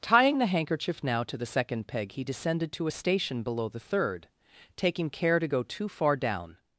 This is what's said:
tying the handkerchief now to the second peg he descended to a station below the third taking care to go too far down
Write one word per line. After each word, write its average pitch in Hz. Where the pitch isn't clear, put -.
tying 262
the 247
handkerchief 165
now 120
to 123
the 120
second 117
peg 107
he 135
descended 160
to 165
a 156
station 180
below 113
the 117
third 117
taking 170
care 170
to 160
go 135
too -
far 147
down 95